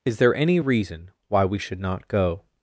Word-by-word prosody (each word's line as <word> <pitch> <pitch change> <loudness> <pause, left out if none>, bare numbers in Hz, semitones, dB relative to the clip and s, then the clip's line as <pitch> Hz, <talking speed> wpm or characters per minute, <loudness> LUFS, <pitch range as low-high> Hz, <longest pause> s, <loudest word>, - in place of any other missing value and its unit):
"Is 120 -4 -2
there 120 0 +6
any 175 +5 +3
reason 100 - -1 0.2
why 100 -1 +3
we 100 +2 -2
should 95 -1 -8
not 95 -1 -6
go?" 95 -2 -1
100 Hz, 205 wpm, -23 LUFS, 95-125 Hz, 0.2 s, there